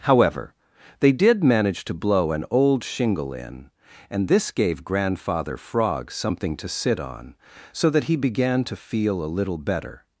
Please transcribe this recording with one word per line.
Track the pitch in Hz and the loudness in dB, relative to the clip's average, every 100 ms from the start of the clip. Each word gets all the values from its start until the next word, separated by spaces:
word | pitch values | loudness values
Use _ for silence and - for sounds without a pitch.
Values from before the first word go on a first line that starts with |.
However, | - 127 90 69 53 _ _ _ - _ | 4 6 4 0 -14 _ _ _ -20 _
they | 139 | 2
did | 131 208 226 | 6 4 4
manage | 151 113 104 90 | 4 4 2 -2
to | - | -8
blow | 82 104 98 80 | -4 0 2 2
an | 78 - | -2 -2
old | 123 139 135 | 2 2 2
shingle | - - 120 90 69 | -2 -2 0 0 -4
in, | 64 60 64 67 _ _ - - | -8 -12 -14 -18 _ _ -20 -8
and | 101 95 | -4 2
this | 202 - | 2 2
gave | - 98 76 | -2 0 -2
Grandfather | 76 98 98 95 - 85 73 62 | -4 -2 -2 -2 -4 -4 -4 -8
Frog | - 117 110 71 62 | -4 -2 0 -2 -8
something | - 101 90 87 78 | -6 -4 -4 -4 -6
to | 95 | -8
sit | - 131 98 | -4 -2 -2
on, | 67 58 62 - _ - - | -6 -12 -16 -20 _ -20 -18
so | - 165 | 0 2
that | 147 | 2
he | 131 | 0
began | 160 127 113 127 127 | 0 0 0 0 0
to | 123 | -2
feel | 104 - 110 104 92 | -8 -4 -2 0 0
a | |
little | 78 87 95 82 | -2 -2 -2 -4
better. | 73 87 58 57 _ _ | -4 -4 -6 -16 _ _